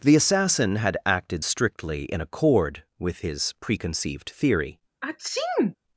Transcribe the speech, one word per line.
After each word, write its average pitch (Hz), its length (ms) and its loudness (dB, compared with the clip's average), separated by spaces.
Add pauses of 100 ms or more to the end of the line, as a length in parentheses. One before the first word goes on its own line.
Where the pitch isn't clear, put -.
The 143 120 8
assassin 156 600 2
had 107 280 0
acted 92 400 0
strictly 78 600 -2
in 80 180 -4
accord 90 640 2 (160)
with 87 180 -2
his 73 420 -6
preconceived 82 680 -4
theory. 80 500 -2 (1160)